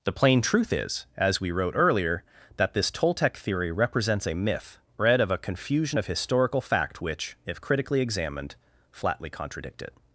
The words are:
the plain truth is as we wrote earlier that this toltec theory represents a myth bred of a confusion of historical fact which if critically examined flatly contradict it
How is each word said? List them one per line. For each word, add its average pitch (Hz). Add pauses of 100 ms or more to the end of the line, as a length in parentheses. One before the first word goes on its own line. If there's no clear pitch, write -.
the 98
plain 131
truth -
is 58 (100)
as 98
we 92
wrote 90
earlier 101 (340)
that -
this 101
toltec 165
theory 90
represents 107
a 85
myth 95 (180)
bred 120
of 101
a 92
confusion 143
of 104
historical 127
fact -
which -
if -
critically 139
examined 80 (380)
flatly 80
contradict -
it - (200)